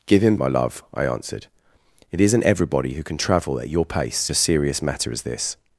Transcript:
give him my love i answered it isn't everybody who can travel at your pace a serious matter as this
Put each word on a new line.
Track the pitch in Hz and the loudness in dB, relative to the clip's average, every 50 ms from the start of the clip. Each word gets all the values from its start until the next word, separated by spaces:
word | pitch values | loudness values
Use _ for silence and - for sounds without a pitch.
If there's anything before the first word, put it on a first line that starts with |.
| _ | _
give | - 104 98 | 4 4 6
him | 107 110 107 | 6 4 4
my | 69 65 | 4 0
love | 65 65 64 62 58 - - - _ - | 0 0 0 -2 -2 -6 -10 -20 _ -6
i | - 71 | -4 -2
answered | 64 62 57 - - - 52 - _ _ _ _ _ _ _ _ _ _ _ _ _ | -2 -2 -4 -8 -10 -12 -12 -14 _ _ _ _ _ _ _ _ _ _ _ _ _
it | - 85 | 2 2
isn't | 98 104 117 117 - | 4 4 4 4 4
everybody | 95 104 87 87 73 - 67 64 64 65 | 2 4 4 2 0 0 -2 -2 -2 -6
who | 76 78 | -6 -8
can | - 78 | -8 -6
travel | 76 - - 95 87 - 76 67 62 | -4 0 2 2 2 2 -2 -6 -6
at | 64 78 | -6 -2
your | 76 85 82 | -2 -2 -2
pace | - - 90 67 57 - - - - | 0 -2 -4 -4 -2 -4 -6 -4 -2
a | 73 - | -2 -2
serious | - - 85 76 71 71 71 - | 2 2 2 2 2 0 -2 -2
matter | 78 73 64 - - - | -4 -4 -4 -4 -6 -6
as | 57 60 | -6 -8
this | - - 60 - - - - _ _ _ _ | -8 -8 -8 -6 -8 -8 -8 _ _ _ _